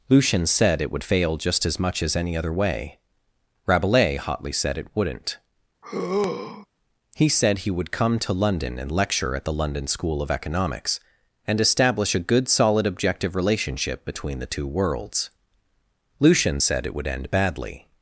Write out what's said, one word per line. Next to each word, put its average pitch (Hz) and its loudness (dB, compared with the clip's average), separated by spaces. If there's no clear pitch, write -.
Lucian 127 6
said 82 2
it 76 -2
would 73 -4
fail 85 2
just - -2
as 82 -2
much 90 0
as 78 -2
any 85 -2
other 80 -2
way; 78 -2
Rabelais 95 4
hotly 71 -6
said 71 -2
it 69 -8
wouldn't. 90 -4
He 151 2
said 104 2
he 107 -4
would 87 -2
come 117 0
to - -4
London 90 0
and 67 -8
lecture 78 -2
at 69 -6
the 78 -2
London 73 -2
School 78 -4
of 71 -6
Economics 78 -4
and 107 0
establish 107 2
a 92 2
good 123 2
solid 107 2
objective 92 -2
relationship 90 -2
between 69 -6
the 62 -6
two 73 -6
worlds. 73 -2
Lucian 117 6
said 65 0
it 52 -4
would 71 -6
end 65 -6
badly. 82 -2